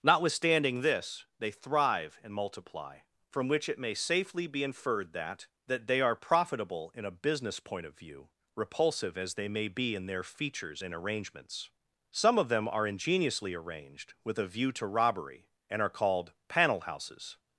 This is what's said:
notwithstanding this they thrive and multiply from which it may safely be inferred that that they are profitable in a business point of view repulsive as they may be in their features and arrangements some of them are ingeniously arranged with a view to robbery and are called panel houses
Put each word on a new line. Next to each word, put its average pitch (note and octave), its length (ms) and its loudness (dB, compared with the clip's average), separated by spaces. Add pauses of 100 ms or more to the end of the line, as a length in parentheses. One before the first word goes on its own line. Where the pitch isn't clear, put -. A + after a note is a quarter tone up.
notwithstanding D#3 760 4
this B2+ 440 0 (140)
they A2 120 -2
thrive B2 720 0
and G#2+ 100 -12
multiply E2 680 -6 (300)
from C3 180 0
which D3+ 220 0
it D3+ 100 -4
may A#2 140 -4
safely F3 540 0
be C#3 160 -4
inferred A2 500 -2
that F2 340 -6 (200)
that A#2+ 200 -2
they C3 140 4
are A#2 140 4
profitable G#2+ 800 0
in A2 100 -8
a G2 60 -4
business C3 480 -2
point F2 260 -8
of D2 120 -14
view C#2+ 320 -16 (260)
repulsive G#2+ 600 0
as F#2 180 -4
they G#2 120 -4
may G#2+ 200 -2
be A2+ 280 -2
in F#2 120 -6
their F#2 160 -4
features F#2 580 -8
and F2+ 140 -8
arrangements F#2+ 760 -6 (420)
some A#3 260 6
of D#3 100 4
them A2 200 4
are G#2+ 200 2
ingeniously A2 680 0
arranged D#2 600 -10 (100)
with A2+ 140 -2
a G2+ 100 -2
view A#2+ 260 0
to A2+ 120 -4
robbery G2 600 0 (220)
and G#2 120 0
are G2+ 80 2
called F#2 420 0 (160)
panel C#3+ 340 4
houses - 540 -10 (220)